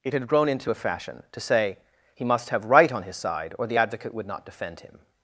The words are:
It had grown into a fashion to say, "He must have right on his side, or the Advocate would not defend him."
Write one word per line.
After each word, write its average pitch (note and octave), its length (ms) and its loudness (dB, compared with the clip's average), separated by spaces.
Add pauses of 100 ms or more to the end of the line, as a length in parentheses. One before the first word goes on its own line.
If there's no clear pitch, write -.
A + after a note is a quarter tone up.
It C3 100 -4
had C3 140 -2
grown D3+ 220 4
into C3 220 -2
a A2 60 0
fashion E2+ 560 -6
to - 100 -12
say, G#2+ 360 2 (380)
"He C3 100 -8
must A#2+ 260 0
have G#2+ 140 -2
right C3+ 280 8
on G2+ 120 -6
his F#2 120 -10
side, D#2+ 420 -6
or A#2 80 -2
the A#2 120 0
Advocate A2+ 380 0
would G#2+ 120 -6
not G2 180 -10
defend F2 360 -12
him." - 180 -20 (240)